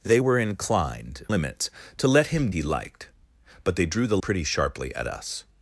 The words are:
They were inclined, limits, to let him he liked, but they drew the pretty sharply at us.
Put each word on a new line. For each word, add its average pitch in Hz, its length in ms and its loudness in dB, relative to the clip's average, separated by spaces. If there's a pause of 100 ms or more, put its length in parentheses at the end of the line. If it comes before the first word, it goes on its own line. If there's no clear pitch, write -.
They 113 160 6
were 127 220 4
inclined, 80 880 -2
limits, 87 420 -2 (280)
to - 100 0
let 147 220 6
him 143 240 0
he 85 100 -2
liked, 73 480 -6 (560)
but 90 100 2
they 92 100 2
drew 113 220 0
the 104 100 4
pretty 92 260 0
sharply 67 500 -2
at 58 140 -6
us. - 380 -10 (160)